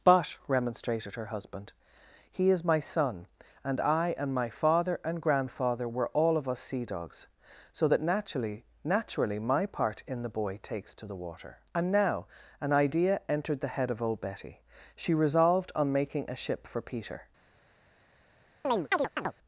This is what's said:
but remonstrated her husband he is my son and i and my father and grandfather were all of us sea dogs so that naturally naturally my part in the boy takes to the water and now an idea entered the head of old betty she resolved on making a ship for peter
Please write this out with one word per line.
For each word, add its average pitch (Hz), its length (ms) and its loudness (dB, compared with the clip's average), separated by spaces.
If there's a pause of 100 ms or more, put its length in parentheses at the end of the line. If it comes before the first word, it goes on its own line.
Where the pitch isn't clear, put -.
but 180 440 6
remonstrated 120 640 0
her 110 140 -8
husband 101 460 -8 (580)
he 185 180 2
is 180 140 2
my 165 160 4
son 123 480 0 (360)
and 135 160 -2
i 165 380 2
and 139 160 -2
my 123 160 0
father 165 540 2
and 165 180 -4
grandfather 131 680 0
were 117 200 0
all 160 300 2
of 135 120 -2
us 127 100 -2
sea 123 260 -4
dogs 85 420 -8 (440)
so - 160 0
that 143 140 4
naturally 151 640 -2 (180)
naturally 151 580 -2
my 131 260 0
part - 420 -4
in 123 140 -6
the 120 100 -6
boy 104 320 -2
takes - 300 -8
to - 120 -12
the 98 140 -8
water 82 400 -10 (160)
and 175 160 0
now 180 360 2 (340)
an 143 100 0
idea 156 560 4
entered 151 320 -2
the 131 160 -6
head 127 160 0
of 113 100 -4
old 113 200 -2
betty - 400 -10 (340)
she - 180 0
resolved 165 600 4
on 143 160 2
making 139 380 -2
a 127 60 -6
ship - 300 -4
for - 160 -4
peter - 460 -8 (2250)